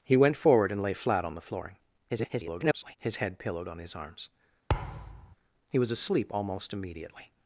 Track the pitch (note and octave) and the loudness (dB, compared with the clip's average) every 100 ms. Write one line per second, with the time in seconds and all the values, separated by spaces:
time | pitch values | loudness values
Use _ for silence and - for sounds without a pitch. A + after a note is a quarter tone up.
0 | - C3 C#3 D3+ E3 A#2+ G2 G2+ G2+ F#2 | 4 6 6 6 6 6 4 0 -2 -2
1 | C3 G2 E2+ D#2+ - G2 E2+ G2 _ _ | 0 0 -2 -8 -8 -8 -10 -18 _ _
2 | _ A2+ A2 B2 E2+ E2+ D#3 - - - | _ -4 -2 -4 -4 0 0 0 -4 -8
3 | A#2+ - G2 F#2+ A2+ E2+ F2 E2+ E2+ F2 | -6 -2 -4 -4 -6 -4 -6 -10 -10 -10
4 | D2+ F2 - _ _ _ _ - - - | -10 -12 -16 _ _ _ _ -2 -2 -12
5 | - - - - _ _ _ C3+ A#2+ A#2 | -14 -16 -20 -20 _ _ _ 0 2 0
6 | - F3+ G#2 G#2 G2+ F#2+ - G2+ F#2 E2 | 2 2 0 -4 -4 -4 -6 -6 -8 -8
7 | D#2+ - - _ | -12 -14 -20 _